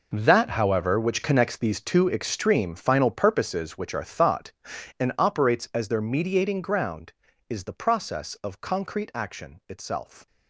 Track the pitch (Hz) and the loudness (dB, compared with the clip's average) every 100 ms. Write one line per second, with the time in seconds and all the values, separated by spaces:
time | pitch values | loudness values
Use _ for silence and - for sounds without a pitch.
0 | _ 107 117 196 - 107 101 92 90 104 | _ 0 6 6 4 0 2 2 2 0
1 | 113 113 - 135 120 - 117 104 - 180 | 0 -2 2 4 2 0 -2 -2 0 2
2 | 185 110 - - 214 165 90 82 - 135 | 2 -2 -4 -2 2 2 0 -2 2 4
3 | 127 - 208 220 113 87 80 - 90 76 | 2 4 2 4 -2 -4 -6 -8 -6 -6
4 | - - 160 92 - _ - - - _ | -6 2 2 2 -6 _ -16 -16 -16 _
5 | 127 - 190 - 131 120 - 120 104 110 | -2 2 0 4 2 2 -2 -4 -2 -2
6 | 110 135 175 185 196 196 175 196 110 80 | 0 -2 0 0 0 -4 -2 -2 -2 -6
7 | 85 _ _ _ _ 107 98 - - 226 | -14 _ _ _ _ -8 -8 -2 0 0
8 | - 78 73 - 101 92 - 190 196 208 | -2 -8 -8 -8 -10 -8 -4 -4 -2 -6
9 | 214 120 104 - 73 80 _ 92 - 78 | -6 -6 -6 -8 -16 -16 _ -14 -6 -6
10 | - - - _ | -6 -20 -20 _